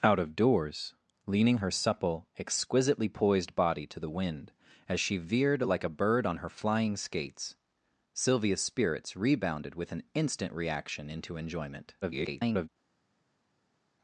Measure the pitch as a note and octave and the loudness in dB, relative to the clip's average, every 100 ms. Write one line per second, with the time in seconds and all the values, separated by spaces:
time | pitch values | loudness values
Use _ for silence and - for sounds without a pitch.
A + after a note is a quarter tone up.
0 | A2 F#2+ D#2+ D#2+ A#2+ G#2+ D2+ - - _ | 6 4 2 2 4 4 0 -8 -12 _
1 | _ _ - G2+ A2+ A#2+ G2 - A2+ G#2 | _ _ -2 4 4 4 0 0 0 0
2 | F2+ E2 - - - - - C3 C3 C#3+ | 0 -2 -8 -12 -6 -4 2 2 4 2
3 | A2 - G#2 G2 E2+ - E2+ D#2 D2+ - | 0 2 4 4 2 0 2 0 -6 -8
4 | D#2+ E2+ F#2 D2+ - _ _ - - F2+ | -6 -2 -4 -4 -12 _ _ -20 -4 -2
5 | - G2 E2 A#2+ C#3 C#3+ G2 F#2 F2 D2+ | 0 -2 0 2 2 2 2 0 0 0
6 | G2+ A#2+ G#2 E2+ E2+ - A2 A2 A2 G2+ | 2 2 0 -2 -8 -4 -2 0 0 -2
7 | - E2+ C#2 - - - _ _ _ _ | -6 -6 -6 -10 -14 -14 _ _ _ _
8 | _ - - B2+ G#2 F#2 - - G2 D2+ | _ -2 2 4 2 0 -2 0 0 0
9 | - F#2 A#2 C#3 F#2 D2+ C#2+ D#2+ E2+ E2 | -6 -2 0 2 0 -4 -8 -8 -6 -8
10 | - D3+ D#3 - F#2+ E2 E2 D2 - - | -6 -2 -2 -2 -6 -4 -4 -4 -6 -10
11 | D2+ D#2+ - E2 D#2+ E2 D2 C#2 - _ | -8 -10 -8 -8 -6 -6 -6 -10 -16 _
12 | F#2 C2+ - C#2+ A#2 G#2+ E2 _ _ _ | -6 -4 -6 -2 0 0 -2 _ _ _
13 | _ _ _ _ _ _ _ _ _ _ | _ _ _ _ _ _ _ _ _ _